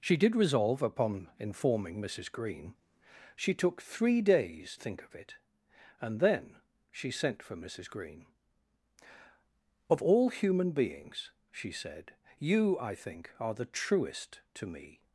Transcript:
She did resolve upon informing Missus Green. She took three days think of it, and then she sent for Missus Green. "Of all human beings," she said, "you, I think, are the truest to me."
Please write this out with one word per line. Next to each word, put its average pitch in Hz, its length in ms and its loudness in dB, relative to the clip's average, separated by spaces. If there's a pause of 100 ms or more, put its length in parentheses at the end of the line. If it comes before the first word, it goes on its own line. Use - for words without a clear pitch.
She 175 140 4
did 220 180 4
resolve 135 460 2
upon 107 560 -2
informing 104 640 -2
Missus - 260 -8
Green. 92 460 -8 (640)
She - 180 0
took - 300 0
three 240 360 2
days 135 560 4
think - 280 -8
of - 120 -20
it, - 220 -16 (640)
and 113 180 -6
then 185 380 2 (340)
she - 220 -8
sent 127 280 -2
for - 140 -12
Missus - 340 -12
Green. 80 380 -12 (1600)
"Of 165 140 4
all 233 280 6
human 185 420 2
beings," 85 580 -2 (220)
she - 180 -10
said, 80 460 -12 (200)
"you, 196 440 2
I 107 160 -4
think, - 420 -12
are 113 160 -4
the 120 180 -8
truest - 680 -2 (140)
to - 120 -8
me." 78 360 -14 (120)